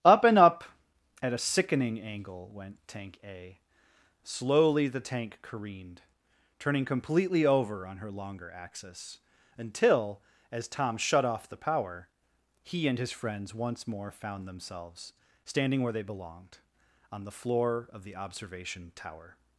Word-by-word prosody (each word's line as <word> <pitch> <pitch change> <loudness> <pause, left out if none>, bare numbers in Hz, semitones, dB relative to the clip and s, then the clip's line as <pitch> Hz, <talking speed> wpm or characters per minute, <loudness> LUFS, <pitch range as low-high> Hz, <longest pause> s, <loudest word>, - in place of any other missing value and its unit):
Up 220 - +10
and 230 -4 +9
up, 170 -1 +9 0.6
at 125 -1 -1
a - - -2
sickening 135 -11 +1
angle, 100 -3 -12
went 100 0 -15
Tank 100 -3 -14
A. 95 -2 -17 0.7
Slowly 145 +2 +3
the 135 -1 -6
tank 120 -5 -7
careened, 95 -6 -13 0.6
turning 140 -2 0
completely 160 +6 +1
over 115 -9 +2
on 95 0 -13
her 105 +2 -11
longer 100 -3 -12
axis, 90 +1 -14 0.4
until, 105 -2 +2 0.3
as 115 0 -7
Tom 135 -6 -2
shut 140 +4 +3
off 115 -3 -4
the - - -14
power, 90 - -3 0.6
he 170 -4 -2
and 125 -2 0
his 125 -1 -4
friends 105 -3 -7
once 120 +1 -6
more 100 -3 -8
found 100 -2 -10
themselves 90 -1 -13 0.3
standing 135 -2 0
where 120 -1 -1
they 110 -1 -5
belonged 90 -3 -14 0.5
on 100 -1 -11
the 105 - -12
floor 120 +1 -2
of 110 -4 -16
the 100 -2 -15
observation 95 -2 -10
tower. - - -15
110 Hz, 145 wpm, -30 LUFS, 95-130 Hz, 0.7 s, Up